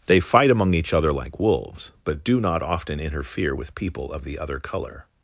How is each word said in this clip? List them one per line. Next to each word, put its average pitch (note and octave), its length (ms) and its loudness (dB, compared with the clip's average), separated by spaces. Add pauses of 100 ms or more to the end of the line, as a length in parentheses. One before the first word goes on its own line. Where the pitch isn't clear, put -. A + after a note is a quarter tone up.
They F#2 120 8
fight C3 320 6
among G2 220 4
each E2 200 0
other D#2 200 4
like C#2 260 -6
wolves, F2+ 520 0 (120)
but D2+ 200 -4
do B2 160 2
not F2 240 0
often D#2 360 -4
interfere D2 560 -4
with C#2 220 -8
people C#2 360 -6
of C#2 120 -8
the C#2+ 160 -8
other C#2+ 200 -6
color. - 460 -8 (180)